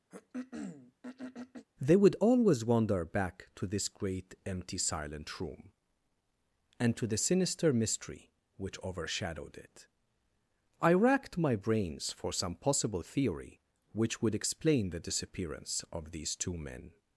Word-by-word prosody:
They 155 +6 +7
would 195 -2 +7
always 205 - +5
wander 110 -7 +2
back 90 +1 -4
to 105 - -6
this 100 0 -1
great 95 -2 -7
empty 95 -1 -7
silent 75 -4 -3
room, - - -11 1.1
and 120 -1 +2
to 120 - -3
the 110 -1 -2
sinister 180 - +3
mystery 110 -5 -2 0.2
which 95 0 -9
overshadowed 95 -2 -6
it. - - -20 1.0
I 170 +1 +7
racked 250 +1 +4
my 150 -7 +2
brains 100 - -1
for - - -7
some 85 0 -2
possible 140 -11 0
theory - - -3 0.3
which 115 +2 -1
would 110 -2 +1
explain 115 - +1
the 85 0 -8
disappearance - - -4
of 80 -2 -10
these 80 0 -4
two 90 -2 -4
men. 65 -5 -12
105 Hz, 125 wpm, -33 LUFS, 90-140 Hz, 1.1 s, They